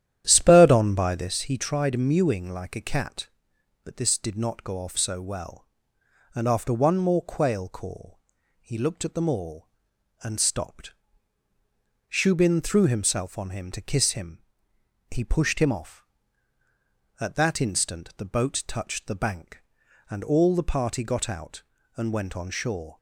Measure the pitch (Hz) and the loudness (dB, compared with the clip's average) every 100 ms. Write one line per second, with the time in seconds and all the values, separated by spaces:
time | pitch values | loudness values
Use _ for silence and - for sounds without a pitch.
0 | _ _ - - - 175 165 120 107 98 | _ _ 4 6 10 12 12 8 4 2
1 | 90 87 90 - - 135 - 147 143 120 | 0 -2 -6 -6 -4 -6 -4 -2 -2 0
2 | 127 165 180 98 90 90 90 110 - 147 | 2 2 2 0 -4 -10 -8 -10 -2 -2
3 | - - - _ _ _ _ _ - - | -2 -10 -16 _ _ _ _ _ -18 -4
4 | 120 - 113 101 117 - - 92 90 - | -2 -2 -4 -4 -6 -6 -10 -8 -6 -6
5 | - 92 92 98 85 - _ _ _ _ | -4 -6 -8 -10 -10 -16 _ _ _ _
6 | _ _ _ 120 117 113 - 117 147 185 | _ _ _ -4 0 0 0 2 2 2
7 | 180 175 - - 143 104 92 - 92 90 | 2 0 -2 -2 -2 -2 -8 -10 -12 -12
8 | - _ _ _ _ _ _ 113 143 170 | -16 _ _ _ _ _ _ -4 -4 -4
9 | 165 170 165 113 85 78 _ _ _ _ | -6 -2 -2 -2 -4 -12 _ _ _ _
10 | _ _ 113 107 - - - - - _ | _ _ -8 -2 -2 -2 -8 -12 -20 _
11 | _ _ _ _ _ _ _ _ _ _ | _ _ _ _ _ _ _ _ _ _
12 | _ - 190 175 175 170 - 208 175 117 | _ 0 2 4 4 4 2 4 4 2
13 | 101 110 92 - 95 98 90 - - 139 | 0 -2 -6 -8 -8 -8 -10 -12 -4 0
14 | - - 85 80 _ _ _ _ _ _ | 0 -2 -12 -16 _ _ _ _ _ _
15 | _ - 117 - 156 - 151 101 - - | _ -6 0 0 0 2 0 0 -10 -20
16 | _ _ _ _ _ _ _ _ _ _ | _ _ _ _ _ _ _ _ _ _
17 | _ _ 107 - 160 - 123 90 - 85 | _ _ -6 0 -2 0 -2 -2 -4 -6
18 | - - 98 120 131 - - 117 - - | -14 -14 -6 -2 -2 -4 -8 -8 -6 -8
19 | - 98 117 87 - - _ _ _ _ | -8 -6 -6 -6 -16 -20 _ _ _ _
20 | _ 101 101 147 175 175 160 143 120 - | _ -10 0 2 4 2 0 0 -2 -4
21 | 113 120 - 87 76 - _ _ _ - | -4 -4 -4 -8 -12 -20 _ _ _ -6
22 | 113 110 95 90 90 - 127 92 78 - | -4 -4 -6 -8 -8 -6 -6 -6 -10 -18